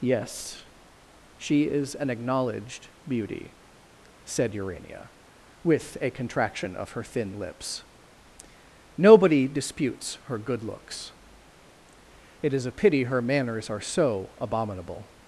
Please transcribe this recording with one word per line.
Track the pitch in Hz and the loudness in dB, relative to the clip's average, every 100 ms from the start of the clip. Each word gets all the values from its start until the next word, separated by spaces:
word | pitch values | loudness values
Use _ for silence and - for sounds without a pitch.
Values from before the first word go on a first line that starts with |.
'Yes, | 123 120 - - - - - - - - - - - - | 2 0 -2 -10 -12 -14 -20 -20 -20 -20 -20 -20 -20 -14
she | - 147 | 0 2
is | 151 147 135 | 2 0 -4
an | - 139 | -4 -4
acknowledged | 117 120 131 127 107 110 - - - - | -4 -2 0 0 -4 -10 -16 -18 -18 -4
beauty, | 123 104 - - - - - - - - - | -4 -2 -8 -12 -20 -20 -20 -20 -20 -20 -20
said | - - 117 | -8 -2 -2
Urania, | 101 95 85 80 87 - - - - - - | -2 -6 -8 -14 -16 -18 -20 -20 -20 -20 -4
with | 170 151 - - | 2 2 0 -6
a | 135 | -6
contraction | - 120 143 110 - 98 | -4 -4 -2 -2 -2 -8
of | 92 98 | -8 -8
her | 120 | -10
thin | 107 127 101 98 | -6 -6 -6 -8
lips; | 90 - - - - - - - - - - - - - - - | -10 -10 -12 -12 -14 -20 -20 -20 -20 -20 -20 -20 -20 -20 -14 6
'nobody | 190 220 180 147 131 | 10 12 10 4 2
disputes | 143 - - 131 - - - | -2 -6 -2 -4 -2 -12 -12
her | - 113 | -8 -8
good | 110 117 | -4 -4
looks. | 110 - - - - - - - - - - - - - - - - - | -6 -10 -12 -14 -14 -18 -20 -20 -20 -20 -20 -20 -20 -20 -20 -20 -20 -4
It | 151 | 0
is | 135 | 0
a | 123 | -2
pity | - 214 143 | 4 4 4
her | 123 131 | 2 0
manners | 120 139 123 113 - | 2 0 0 -4 -6
are | 104 | -8
so | - - 143 101 95 - | -4 2 2 2 -4 -10
abominable.' | 120 113 110 92 85 87 101 - | -4 -2 -2 -6 -10 -12 -14 -20